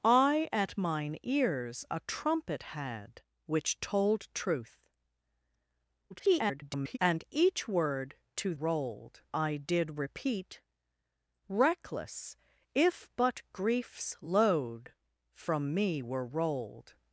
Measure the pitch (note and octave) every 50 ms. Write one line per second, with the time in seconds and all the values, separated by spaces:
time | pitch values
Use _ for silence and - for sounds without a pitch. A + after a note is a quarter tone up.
0 | - A3 A#3+ B3+ C4+ C#4 D4 D#4 D#4+ - - A3 G3 - - - F#3 E3+ D#3+ D3+
1 | D3 D3 D#3 - - A#3+ C4+ C#4+ C4+ G3+ D3+ B2+ B2 A#2+ A#2+ - - _ - -
2 | _ - - - - D4+ E4 D#4+ - - D#3 - - - - D#3 C#3+ C3 A#2 G#2+
3 | G2+ G#2+ - - _ _ _ _ _ - D3+ D#3 - - - _ - - - G3
4 | G3+ G#3 A3 G#3 - _ _ - - G3 E3 B2+ A2+ - _ _ _ _ _ _
5 | _ _ _ _ _ _ _ _ _ _ _ _ _ _ _ _ _ _ _ _
6 | _ _ F#3 - - G4+ F4+ D#4+ A3+ G#3 C#3 - D3 C#3+ - C#3 C#3 - - -
7 | F3+ F3+ E3 D#3+ - _ - D4 E4+ F#4+ _ - - - G3+ F3 D#3+ D3 C#3 C3+
8 | C3 C3+ - _ _ _ _ - - F#3+ E3 C3+ D3+ E3 E3 D#3 C#3 B2 G#2+ A2
9 | A2+ A#2+ - - _ _ - D#3 D#3 D3+ D3+ D3 C#3+ - F3 E3+ E3 D3+ D3 D3
10 | C#3+ C#3 _ - - C4+ A#3+ F#2 F2 _ - - _ _ _ _ _ _ _ _
11 | _ _ _ _ _ _ _ _ _ - F#3+ G#3 B3+ D#4 F4+ _ - - D#3+ G#2+
12 | E2 - - - - - - _ _ _ _ _ _ _ _ C4 D#4+ F4+ - -
13 | - _ _ - A#3+ B3+ - - _ _ - - F#3+ A3 A#3+ B3 A#3+ - - -
14 | - - - _ - E3 F3+ G3+ A3+ G#3+ F3+ D3+ C3 A#2 A#2 A2+ B2 - _ _
15 | _ _ _ _ _ _ _ - - - E3 D3 C#3+ C#3 D3+ F#3+ G#3 G3 E3 C#3+
16 | B2 A#2 C3 C3 B2+ A#2+ C3 D#3+ E3 E3 D3 C3 A#2 G#2 A#2+ A#2 - - - _
17 | _ _